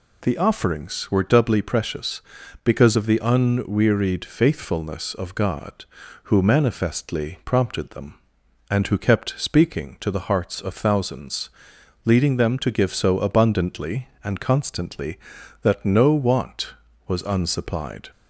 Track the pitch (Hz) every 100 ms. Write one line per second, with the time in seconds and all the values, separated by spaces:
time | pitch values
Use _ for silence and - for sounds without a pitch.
0 | _ _ - 117 196 - 92 76 76 -
1 | - 98 92 120 117 107 - 117 - -
2 | - - _ - - - - 110 120 110
3 | 107 110 113 127 123 120 - 104 107 101
4 | 98 92 - - 127 151 - 82 80 78
5 | - - 90 - 104 76 - - - -
6 | - - - 101 95 139 139 - 85 -
7 | - 80 76 90 - 123 120 - 73 -
8 | 71 - _ _ _ _ _ 101 98 101
9 | - 113 - - - - 165 - 69 -
10 | 107 92 - 98 87 - 95 - 110 104
11 | 92 65 73 - - _ - - _ _
12 | 113 120 143 127 113 131 139 107 95 -
13 | 98 95 98 110 113 101 87 - 78 113
14 | - _ 104 98 - 135 - - 87 -
15 | 71 - - - - _ - - 101 101
16 | 139 151 123 127 - - - - _ _
17 | - 90 98 98 85 - - 80 71 50
18 | - _